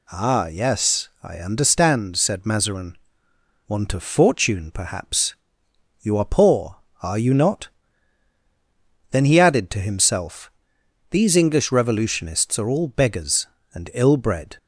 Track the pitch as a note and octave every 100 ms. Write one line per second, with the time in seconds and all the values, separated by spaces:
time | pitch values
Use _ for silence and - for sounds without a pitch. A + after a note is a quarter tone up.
0 | _ F#2 A2+ B2+ E2 D#2+ B2+ G#2+ - -
1 | - _ F2+ E2+ F2 A2+ C#3 - E3 C3
2 | G2 F2+ - G2 G#2+ G#2+ G#2 F#2+ F2+ -
3 | _ _ _ _ _ _ _ G#2 G#2 F#2
4 | - - G3 - - G2 D#2+ - F2 F#2
5 | - - - - _ _ _ _ _ _
6 | G#2+ G#2 G2+ - G3 A#2+ D#2 - _ _
7 | F2+ G#2 B2 C3+ E3 G#3 - _ _ _
8 | _ _ _ _ _ _ _ _ _ _
9 | _ C3 C#3 D#3+ F3+ C3+ F2+ G2+ G2 G2
10 | - G2 E2 - - _ _ _ _ _
11 | _ F#3 A3 E3+ E3 D3+ - B2+ A#2+ G#2+
12 | A2+ - E2 D#2+ - - G#2+ C#3+ E3 -
13 | B2+ F#2 D2 - - _ _ - E2+ A#2
14 | B2+ D3 A2+ E2+ C#2+ -